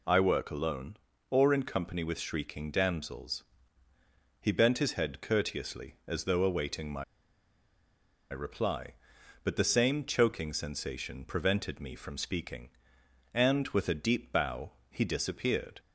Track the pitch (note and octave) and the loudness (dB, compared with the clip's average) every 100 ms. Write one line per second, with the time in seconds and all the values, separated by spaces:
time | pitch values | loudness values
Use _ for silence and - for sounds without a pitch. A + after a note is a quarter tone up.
0 | - F#2 F#2+ D2+ - D2 D#2+ C#2 C#2 G#2 | 6 6 6 4 0 -2 -2 -2 -8 -14
1 | _ _ _ C3 C#3 C#3 C3 F#2+ E2+ F2 | _ _ _ 4 6 4 0 -2 -2 -4
2 | E2 E2 - D#2+ D2 - D2+ F#2+ F#2+ E2 | -2 -4 -2 -4 -4 -6 -2 2 2 0
3 | - B1 B1 - _ _ _ _ _ _ | -4 -10 -8 -10 _ _ _ _ _ _
4 | _ _ _ _ A2 F#2 A#2 B2 C#3+ - | _ _ _ _ -2 4 4 4 0 0
5 | D#2+ C2+ - G#2+ - C#2+ C#2+ - C2 - | -2 -4 0 2 2 -4 -8 -10 -12 -14
6 | - E2 - F2+ F#2+ F2 D2 - D2+ C#2+ | -6 -4 0 2 2 2 -4 -6 -6 -6
7 | C#2 _ _ _ _ _ _ _ _ _ | -8 _ _ _ _ _ _ _ _ _
8 | _ _ _ C#2 C#2+ - G#2+ C#2 C2 - | _ _ _ -8 -8 -2 -2 -2 -8 -16
9 | _ - - - G2 F2 G2 A#2+ B2 D3+ | _ -20 -20 -4 -2 2 2 4 4 2
10 | - - A#2 - D#2 D2+ D2+ C#2+ - C2 | -2 4 4 2 -6 -4 -6 -6 -6 -6
11 | - C2 C2 F2 F2 G2+ - C#2 C#2 B1+ | -8 -10 -6 0 2 2 -2 -8 -10 -10
12 | - C#2+ - F2 - A#1+ B1 _ _ _ | -10 -8 -4 -4 -4 -12 -12 _ _ _
13 | _ _ _ A#2 B2+ C#3 C3+ G2+ F2+ D2+ | _ _ _ 0 2 2 2 0 0 0
14 | A#2 A#2+ - E2 C#2 B1 C#2+ _ _ - | 2 0 0 -2 0 -4 -10 _ _ -2
15 | A2 D#2 - F2 B2+ G2+ - - _ | 0 0 -2 -2 0 -2 -4 -16 _